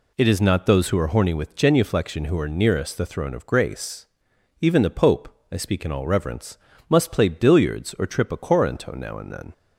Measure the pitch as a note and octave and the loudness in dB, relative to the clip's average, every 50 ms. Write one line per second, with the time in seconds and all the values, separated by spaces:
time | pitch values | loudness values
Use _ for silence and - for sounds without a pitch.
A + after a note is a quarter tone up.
0 | _ _ _ - B2+ A2+ G#2+ F#2 G#2 G2 F#2 F#2 - - G#2 F#2 F2 - - F2+ | _ _ _ 0 2 2 4 4 4 2 2 2 4 4 4 4 4 2 0 -2
1 | D#2+ D2+ E2 A2 G2+ F2 E2 D2+ D2 - _ - - C#3 D3+ C3+ G#2 - - F2 | 0 0 2 2 2 2 0 -4 -6 -8 _ 0 2 4 4 4 2 2 -2 -4
2 | D#2+ - - D#2+ D2+ D2+ F2+ E2 D2+ D2+ D2+ E2+ G#2+ A2+ F#2+ D2 C2+ - - - | -4 -4 -8 -8 -6 -4 -4 -4 -4 -4 -2 0 2 2 2 0 -4 -8 -8 -8
3 | F2 - - F#2+ D2+ C#2 B1+ B1 - - A#2 B2+ G#2+ B1 G1+ - - - - - | -8 -6 -6 -8 -6 -6 -8 -10 -6 -2 0 0 0 -2 -4 -10 -12 -14 -14 -16
4 | - _ _ _ _ _ _ _ _ _ _ _ E3 E3 E3+ D#3 G#2 E2 - - | -20 _ _ _ _ _ _ _ _ _ _ _ -2 2 2 2 2 2 0 2
5 | - C#3+ E2+ - - - _ _ _ _ - F2 - - G2+ F2+ - D#2+ D2 C2+ | 2 2 2 2 -4 -20 _ _ _ _ -10 -10 -6 -6 -6 -6 -6 -8 -8 -6
6 | C2+ D2+ G2 G2 - B1+ A#1+ A#1+ - - - _ _ _ _ _ _ _ D#3+ E3+ | -2 0 -2 0 -2 -4 -10 -10 -14 -18 -20 _ _ _ _ _ _ _ 2 2
7 | - - - - A2+ F#2 D#2+ - A#2 B2+ F3 E3 G2+ C2 G#1+ A1+ B1 - - - | 2 2 0 2 2 2 2 2 4 6 6 6 4 2 -2 -8 -12 -14 -8 -8
8 | F#2+ - - - A#2+ - E2 - - - E3+ F3 A#2+ C#2+ B1+ - - - - B1+ | -8 -4 -2 -4 -4 -4 -6 -12 -2 0 2 2 2 -2 -4 -8 -12 -14 -12 -12
9 | B1 G#1+ G#1+ G#1+ G#1 G1+ G1+ G1+ G1+ G1+ - _ _ _ _ | -10 -10 -12 -12 -12 -12 -14 -14 -14 -18 -20 _ _ _ _